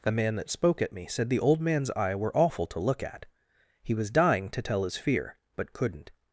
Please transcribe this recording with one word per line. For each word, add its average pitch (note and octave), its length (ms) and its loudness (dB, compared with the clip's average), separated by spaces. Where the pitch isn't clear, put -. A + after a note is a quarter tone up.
The G#2+ 80 2
man A2 240 0
that - 140 -6
spoke - 320 2
at - 120 0
me F2 140 -10
said A#2+ 220 -2
the B2+ 100 2
old D#3 220 4
man's D3+ 300 0
eye G2 240 0
were G#2 200 -2
awful D3+ 320 2
to - 120 -6
look A2+ 240 0
at. - 220 -10
He A#2 100 -2
was A2 180 -2
dying A#2+ 420 2
to - 120 -6
tell G2 220 0
his F2+ 120 -4
fear, - 420 -2
but - 160 -6
couldn't. F#2 380 -6